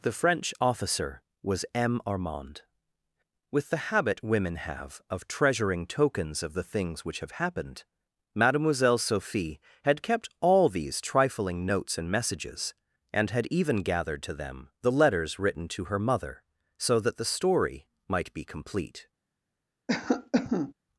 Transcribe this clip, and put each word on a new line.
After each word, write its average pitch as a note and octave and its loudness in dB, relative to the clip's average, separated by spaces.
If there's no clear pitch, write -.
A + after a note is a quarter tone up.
The B2 0
French E3+ 0
officer F#2+ -2
was F#2+ 0
M. A#2+ 0
Armand. D2+ -4
With C#3+ 0
the - -4
habit D3+ 0
women G2+ 2
have D2 -10
of F#2 -6
treasuring G#2 2
tokens F2 0
of D#2 -6
the F2 -4
things E2+ -4
which D#2+ -6
have - -10
happened, E2+ -6
Mademoiselle C3 4
Sophie F#2 -2
had D3 2
kept A#3 -2
all F3+ 6
these D#2 -2
trifling F#2+ 2
notes - 0
and E2 -4
messages, F#2 -4
and G#2+ 2
had A#2+ 0
even D3+ 2
gathered D#2+ -2
to F2 -8
them C2+ -10
the B2 4
letters A#2+ 4
written E2+ 0
to F2+ -6
her G2+ -2
mother, A2 -2
so A#2 2
that A2 0
the A2+ -4
story G#2+ 0
might F2+ -2
be D#2 -8
complete. - -6